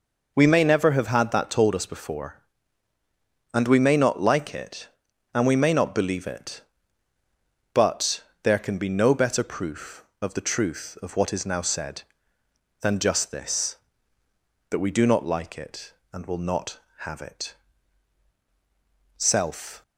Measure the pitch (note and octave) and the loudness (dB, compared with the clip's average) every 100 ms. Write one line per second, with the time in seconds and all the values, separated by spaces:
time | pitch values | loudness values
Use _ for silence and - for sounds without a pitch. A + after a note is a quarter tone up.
0 | _ _ _ - D3 E3 D#3 D3+ D#3+ C#3 | _ _ _ 4 6 6 4 4 4 2
1 | G#2+ A#2+ A2+ G#2+ - - A2 F#2 - - | 2 0 2 0 -2 2 2 2 -6 -10
2 | - D2+ C#2+ - _ _ _ _ _ _ | -10 -10 -10 -14 _ _ _ _ _ _
3 | _ _ _ _ _ A#2+ A#2+ B2+ C3+ D3+ | _ _ _ _ _ -2 4 4 6 4
4 | C3 - G2+ D3 C#3+ C2+ B1 - - _ | 4 2 2 2 -2 -12 -12 -16 -20 _
5 | _ _ _ A#2+ B2+ C3 D3 D#3 G2+ A2 | _ _ _ 0 2 4 4 2 2 0
6 | F#2+ F#2 E2 A#1+ - - _ _ _ _ | -2 -4 -6 -12 -14 -18 _ _ _ _
7 | _ _ _ _ _ _ _ - G#2 - | _ _ _ _ _ _ _ 2 2 0
8 | - - _ _ A2 G2+ - F#2+ F#2+ F#2+ | -6 -6 _ _ 0 2 0 -4 -2 2
9 | A#2 C#3 B2+ - - - F2 D2+ - - | 2 4 0 0 -6 -6 -8 -8 -16 -20
10 | _ _ G2 - - - G2 D2+ - - | _ _ -6 -4 -4 -2 -2 -2 -14 -14
11 | F#2+ - F#2+ G2 G2 F2+ F2 - C#2+ - | -6 -2 0 -2 -4 -4 -2 -6 -8 -12
12 | - _ _ _ _ _ _ _ G#2 G2+ | -18 _ _ _ _ _ _ _ -2 2
13 | G2 F2 - C#2+ C2 - - - _ _ | 0 0 -4 -8 -6 -6 -6 -10 _ _
14 | _ _ _ _ _ _ _ E2+ G2 G2+ | _ _ _ _ _ _ _ -4 -2 2
15 | A#2 A2+ D2 E2 E2 - - - - _ | 4 2 0 -6 -6 -14 -16 -16 -20 _
16 | _ F2+ F2 F2 F2 F2+ - - _ _ | _ -16 -8 -6 -2 -4 -6 -18 _ _
17 | - D2+ - _ - _ _ _ _ _ | -12 -12 -14 _ -16 _ _ _ _ _
18 | _ _ _ _ _ _ _ _ _ _ | _ _ _ _ _ _ _ _ _ _
19 | _ _ - G#2+ E2+ - - - _ | _ _ 0 0 -2 -8 -16 -18 _